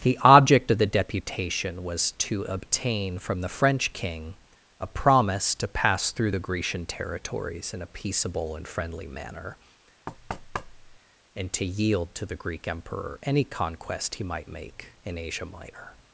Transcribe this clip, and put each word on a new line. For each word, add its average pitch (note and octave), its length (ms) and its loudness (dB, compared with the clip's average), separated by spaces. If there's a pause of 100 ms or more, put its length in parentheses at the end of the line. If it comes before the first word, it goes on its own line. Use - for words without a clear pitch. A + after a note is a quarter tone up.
The B2+ 220 4
object C3+ 480 10
of G#2 80 4
the G#2+ 80 4
deputation F#2 960 -2
was E2+ 300 -2
to - 300 -2
obtain G2 760 -2
from F#2 220 -4
the F2+ 80 -4
French C#3 440 2
king D#2+ 400 -6 (460)
a F#2 80 -6
promise A2+ 680 4
to - 120 -4
pass - 440 0
through A2 200 0
the G2 100 0
Grecian F2+ 460 -4
territories - 880 -6
in F2+ 80 -8
a F2 40 -8
peaceable F2 680 -4
and D#2+ 100 -10
friendly E2 420 -6
manner, D#2 500 -10 (1800)
and F#2 160 -4
to G#2 120 0
yield F#2+ 500 0
to - 100 -6
the F2+ 120 -6
Greek E2 300 -6
emperor F2 540 -8
any C#3 240 2
conquest - 680 -6
he - 80 -8
might D#2+ 260 -6
make - 440 -14 (120)
in F2 140 -6
Asia E2 260 -8
Minor. - 520 -16 (160)